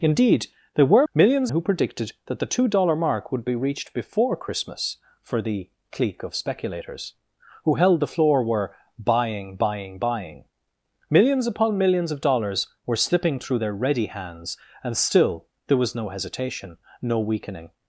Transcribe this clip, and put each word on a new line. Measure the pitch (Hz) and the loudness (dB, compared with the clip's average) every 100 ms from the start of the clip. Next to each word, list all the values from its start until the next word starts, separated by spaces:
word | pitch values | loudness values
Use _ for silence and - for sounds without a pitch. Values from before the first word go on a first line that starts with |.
Indeed, | 160 156 247 139 - _ _ | 2 4 6 4 2 _ _
there | - | 2
were | 139 220 302 | 6 6 4
millions | 147 202 277 247 | 4 4 4 0
who | 151 | -2
predicted | 165 180 127 - 110 - - | -2 0 -2 -2 -8 -8 -10
that | 127 | -6
the | 123 | -2
two | - 254 | 0 2
dollar | 196 180 | 2 2
mark | 156 165 110 - | 2 0 -2 -2
would | 131 | -4
be | 117 123 | -2 -2
reached | 135 139 - | -2 -4 -6
before | 127 - - 254 185 | -8 -4 0 0 -2
Christmas, | - - - - - - _ _ | -6 -8 -8 -8 -8 -10 _ _
for | - 117 | -6 -4
the | 110 101 90 _ _ | -2 -6 -8 _ _
Clique | - 120 - | -4 -4 -4
of | 92 - | -10 -8
speculators | - 131 110 87 - 71 - _ _ _ _ - | -8 -6 -8 -8 -10 -12 -14 _ _ _ _ -4
who | - | -2
held | 135 185 165 | 2 4 4
the | 143 | 0
floor | - 156 139 | 2 4 4
were | 117 110 98 - _ - | 2 0 -2 -8 _ -4
buying, | 104 117 120 104 95 95 | 2 2 2 -4 -8 -2
buying, | 107 104 95 95 | -2 -2 -8 -4
buying | 120 117 85 73 _ _ _ _ _ _ _ | -2 -2 -6 -14 _ _ _ _ _ _ _
millions | 160 247 269 233 | 4 4 2 -2
upon | - 220 202 | 0 0 2
millions | 190 180 170 | 2 2 0
of | 147 | -2
dollars | 143 127 104 98 - _ - | 0 0 0 -4 -8 _ -4
were | 113 | -2
slipping | - 175 170 135 | 0 0 0 -2
through | - 123 | -2 -2
their | 107 | -2
ready | 101 127 139 104 | -2 -2 0 -2
hands, | 104 90 85 85 - - - | -6 -10 -12 -14 -14 -18 -10
and | 123 113 | -6 -4
still | - 190 123 82 _ _ - | 2 4 4 0 _ _ 0
there | 131 | 0
was | 120 120 | 2 -4
no | 107 | -8
hesitation, | 95 90 - 127 - 92 82 _ - | -8 -8 -6 -8 -8 -14 -18 _ -8
no | 120 117 | -2 0
weakening. | 107 107 - 87 85 _ | 0 -2 -4 -12 -14 _